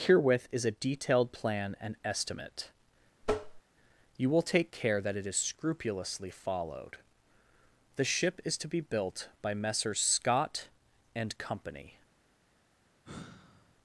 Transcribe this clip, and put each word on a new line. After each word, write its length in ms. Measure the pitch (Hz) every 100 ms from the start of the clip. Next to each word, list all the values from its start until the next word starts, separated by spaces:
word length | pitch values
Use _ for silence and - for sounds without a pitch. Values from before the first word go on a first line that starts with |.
| -
Herewith 400 | 185 135 127 -
is 140 | 127
a 60 | 117
detailed 600 | 107 131 131 - 123 120
plan 440 | - 117 104 101 98
and 160 | 107 107
estimate. 680 | 110 101 - 98 - - - _ _ _ _ _ - 427 - - _ _ _ _ _ -
You 100 | 131
will 140 | 165
take 280 | 165 180 165
care 300 | - 117 104
that 160 | 101 101
it 100 | 98
is 100 | -
scrupulously 920 | - - 160 156 113 95 90 - 95
followed. 680 | - - 92 82 65 - - _ _ _ _ _ _ _ _ _ -
The 80 |
ship 380 | 135 - 175 -
is 140 | 160 -
to 100 | 156
be 120 | 170
built 480 | 156 110 92 - - _
by 140 | 107
Messrs 460 | 104 107 107 110 101
Scott 680 | - - - 123 156 - - _ _ _ _
and 220 | 117 110 -
Company. 600 | - 107 - 73 73 - _ _ _ _ _ _ _ _ _ _ - - - - - - _ _